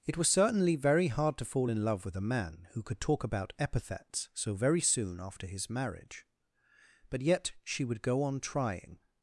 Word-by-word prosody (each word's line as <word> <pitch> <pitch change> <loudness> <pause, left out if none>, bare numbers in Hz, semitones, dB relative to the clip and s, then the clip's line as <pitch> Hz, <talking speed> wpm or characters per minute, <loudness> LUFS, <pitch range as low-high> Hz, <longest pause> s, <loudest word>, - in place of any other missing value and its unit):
It 155 +1 -4
was 170 -2 +4
certainly 190 -4 +6
very 150 +5 +4
hard 155 -3 0
to 125 - -6
fall 125 +1 0
in 110 -2 0
love 110 -4 -1
with 95 - -8
a 95 - -5
man 90 -7 -3
who 115 - -6
could - - -8
talk 150 -2 0
about - - -4
epithets - - -4
so 105 - -3
very 140 - +3
soon 95 - +3
after 95 0 -10
his 95 +1 -5
marriage; 120 -6 -6 0.9
but 130 - -4
yet 175 +6 +2
she 145 - -2
would 120 -4 -3
go 125 +4 +1
on 135 -1 -1
trying. 125 -9 -4
125 Hz, 195 wpm, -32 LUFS, 100-150 Hz, 0.9 s, certainly